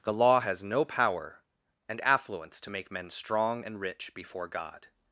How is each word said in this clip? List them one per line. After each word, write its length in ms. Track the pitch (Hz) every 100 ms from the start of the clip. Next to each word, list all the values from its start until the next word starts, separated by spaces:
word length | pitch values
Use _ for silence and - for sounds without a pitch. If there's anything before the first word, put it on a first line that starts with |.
The 100 | -
Law 260 | 107 120 127
has 240 | 113 90
no 200 | 101 120
power 600 | 151 - 117 90 76 - _ _ _ _ -
and 140 | 110
affluence 580 | 131 135 - 95 80 -
to 80 | -
make 200 | 101 90
men 200 | 92 90
strong 540 | - - 110 110 117
and 180 | 110 107
rich 340 | 95 - -
before 320 | - 90 92 87
God. 420 | 87 80 78 - _ _